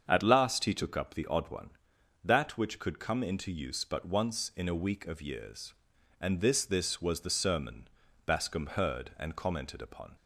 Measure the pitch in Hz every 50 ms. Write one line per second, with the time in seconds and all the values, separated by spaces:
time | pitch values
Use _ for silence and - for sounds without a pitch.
0 | _ - 87 90 98 107 123 135 131 120 - - - 107 92 - - 82 - 76
1 | 69 - - 85 76 - 76 82 78 - - - - - - _ _ _ _ _
2 | _ _ _ _ - 87 117 135 151 - - - 110 107 - - - 95 80 -
3 | - - 113 127 123 87 95 95 - 98 90 78 67 64 - - - _ 78 69
4 | - 87 90 104 113 117 110 - - - - - 90 90 85 85 90 98 101 101
5 | - - 82 76 73 71 65 58 53 50 53 - - - - _ _ _ _ _
6 | _ _ _ _ - 95 95 85 101 123 139 - - - 98 92 85 - - -
7 | 85 85 85 - - 87 - - - 98 87 80 67 53 55 55 - - - _
8 | _ - _ - _ - 80 78 - - - 85 73 71 - 104 95 78 62 62
9 | 60 - - - - 80 78 - - 92 87 73 65 - - - - - - -
10 | - - - - _